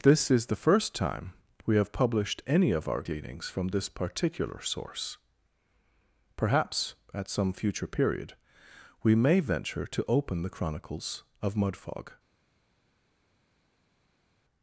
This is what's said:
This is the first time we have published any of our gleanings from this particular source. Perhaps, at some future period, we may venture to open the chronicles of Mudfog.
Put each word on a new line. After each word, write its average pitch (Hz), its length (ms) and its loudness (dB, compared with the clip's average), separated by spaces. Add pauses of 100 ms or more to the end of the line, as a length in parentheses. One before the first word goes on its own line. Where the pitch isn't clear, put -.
This 143 280 6
is 117 160 4
the 107 80 0
first 202 400 2
time 80 380 -4 (340)
we 110 80 4
have 104 160 2
published 113 560 0
any 160 240 4
of 78 160 0
our 62 160 -2
gleanings 76 480 -8
from 92 180 -2
this 95 220 -2
particular 87 720 -4
source. - 560 -8 (1200)
Perhaps, - 560 0 (180)
at 98 160 -6
some 95 240 0
future 98 340 -2
period, - 460 -2 (720)
we 110 100 6
may 139 260 6
venture 82 480 -4
to - 200 -4
open 110 340 0
the 90 60 -4
chronicles - 760 -6 (180)
of 101 120 -2
Mudfog. - 600 -4 (2500)